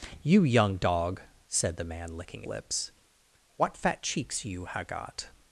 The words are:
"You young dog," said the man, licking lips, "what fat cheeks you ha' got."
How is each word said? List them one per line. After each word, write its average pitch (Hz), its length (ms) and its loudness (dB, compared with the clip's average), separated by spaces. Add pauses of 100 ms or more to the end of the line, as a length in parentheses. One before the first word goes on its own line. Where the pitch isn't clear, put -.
(200)
"You 185 220 6
young 110 340 6
dog," 87 440 0 (260)
said 87 300 -2
the 87 60 -6
man, 82 340 -10
licking 85 280 -10
lips, - 460 -8 (640)
"what 175 200 0
fat - 240 -2
cheeks - 440 -6
you 90 200 -8
ha' 90 220 -8
got." - 420 -10 (220)